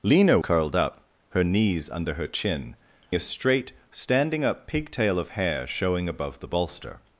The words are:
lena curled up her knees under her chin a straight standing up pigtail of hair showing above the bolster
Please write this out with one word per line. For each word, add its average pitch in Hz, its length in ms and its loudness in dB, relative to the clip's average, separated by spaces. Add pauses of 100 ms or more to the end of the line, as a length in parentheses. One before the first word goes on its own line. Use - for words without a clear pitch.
lena 147 360 6
curled 82 380 2
up 78 260 0 (280)
her 92 120 2
knees 90 480 2
under 82 240 -4
her 78 140 -6
chin 69 480 -6 (380)
a - 60 0
straight 131 520 -2 (200)
standing 151 540 0
up - 200 -2
pigtail 113 540 0
of 82 120 -4
hair 78 360 -2
showing 90 400 -2
above 73 320 -6
the - 80 -12
bolster - 540 -4 (180)